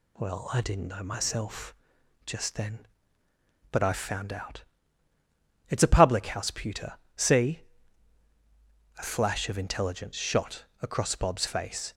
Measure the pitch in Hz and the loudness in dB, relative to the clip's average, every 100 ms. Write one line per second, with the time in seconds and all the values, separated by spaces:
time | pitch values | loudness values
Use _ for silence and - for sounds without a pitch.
0 | _ - 98 95 - 127 110 98 90 95 | _ -6 -4 -4 -2 -2 0 -4 -6 -8
1 | 95 113 - 117 107 - - - _ _ | -8 -4 -2 -2 -4 -8 -14 -18 _ _
2 | _ _ - - - - 104 110 - _ | _ _ -10 -6 -6 -4 -6 -8 -14 _
3 | _ _ _ _ _ _ _ - 98 92 | _ _ _ _ _ _ _ 2 2 0
4 | - 95 98 95 - - - _ _ _ | -4 -6 -6 -8 -10 -14 -20 _ _ _
5 | _ _ _ _ _ _ _ - 160 - | _ _ _ _ _ _ _ 2 6 10
6 | 151 110 - 104 - - 113 - - - | 10 8 0 -6 -6 -6 -8 -6 -10 -12
7 | _ - - 131 123 165 - - - _ | _ -4 4 4 4 -2 -14 -20 -20 _
8 | _ _ _ _ _ _ _ _ _ - | _ _ _ _ _ _ _ _ _ -12
9 | - - 107 98 - 101 92 - 92 90 | -6 0 0 0 -4 -4 -4 -2 -2 -4
10 | - - - - - - - _ - - | -10 -6 0 0 0 -14 -18 _ -6 -4
11 | 101 - 95 92 - 90 92 - - | -2 -2 -2 -2 -2 -2 -4 -8 -8